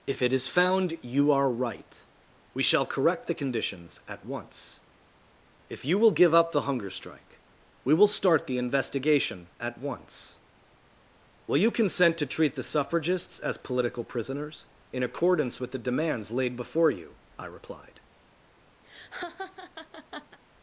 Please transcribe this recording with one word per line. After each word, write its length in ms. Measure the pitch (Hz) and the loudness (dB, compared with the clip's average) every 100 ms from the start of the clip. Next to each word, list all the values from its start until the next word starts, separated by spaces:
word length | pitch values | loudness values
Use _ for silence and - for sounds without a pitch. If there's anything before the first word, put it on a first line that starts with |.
| - | -6
If 160 | 127 | 0
it 100 | 123 | 2
is 140 | 127 - | 2 2
found 480 | 175 185 190 185 165 | 2 2 2 0 -4
you 280 | 120 131 143 | -2 2 4
are 200 | 139 139 | 4 2
right, 520 | 120 123 98 - - - _ _ _ _ | 0 -4 -6 -14 -20 -20 _ _ _ _
we 80 | 131 | 0
shall 240 | 131 143 131 | 4 4 2
correct 400 | - 147 160 - | 2 2 0 -4
the 80 | |
conditions 680 | 160 139 117 - 90 85 - - | -4 -2 -2 -4 -8 -12 -14 -12
at 160 | 101 | -12
once. 580 | 104 131 - - - - _ _ _ _ _ _ _ _ - | -8 -10 -8 -8 -8 -10 _ _ _ _ _ _ _ _ -14
If 160 | 120 | -8
you 140 | 143 196 | 0 4
will 140 | 220 | 4
give 200 | 156 175 | 6 6
up 200 | 165 165 | 6 4
the 100 | 143 | 0
hunger 260 | 120 131 98 | 0 -4 -4
strike, 520 | - 90 69 - - _ _ _ _ | -8 -10 -16 -20 -20 _ _ _ _
we 120 | 127 | 0
will 120 | 160 202 | 6 6
start 400 | - 190 160 - | 6 4 4 2
the 120 | 123 | -2
investigation 920 | 123 135 - 139 143 147 - 95 87 _ | 0 0 0 0 2 2 2 -6 -14 _
at 180 | 117 113 | -8 -6
once." 640 | 139 95 78 - - - _ _ _ _ _ _ _ _ _ _ - | -6 -8 -10 -10 -10 -12 _ _ _ _ _ _ _ _ _ _ -2
"Will 100 | 139 | 2
you 160 | 220 | 2
consent 440 | - 202 - 170 165 | 2 2 4 4 2
to 80 | 135 | -2
treat 280 | - 151 | 0 0
the 80 | - | 2
suffragists 760 | - 151 139 165 147 180 - - | 0 2 0 -2 0 -2 -2 -4
as 160 | 143 - | -4 -4
political 480 | - 127 120 120 | -2 -2 0 -4
prisoners, 600 | 110 120 110 139 147 - - - _ | -6 -6 -4 -6 -6 -12 -16 -20 _
in 100 | 127 | -4
accordance 560 | 123 - 175 175 127 - | -4 0 2 2 0 -4
with 140 | 127 | -6
the 120 | 131 | -4
demands 460 | 117 127 160 123 107 | -2 0 0 -2 -2
laid 240 | 120 127 | -2 -2
before 360 | 123 117 160 165 | -4 -4 2 2
you?" 260 | 98 78 - _ - | 2 -10 -20 _ -12
I 100 | 90 | -12
replied. 540 | 87 - 80 - - _ _ _ _ _ _ _ _ - - - - 349 - 381 - 370 - 320 320 - 302 - - _ _ | -12 -14 -14 -14 -20 _ _ _ _ _ _ _ _ -20 -20 -16 -10 -10 -8 -14 -14 -18 -16 -16 -18 -14 -16 -16 -20 _ _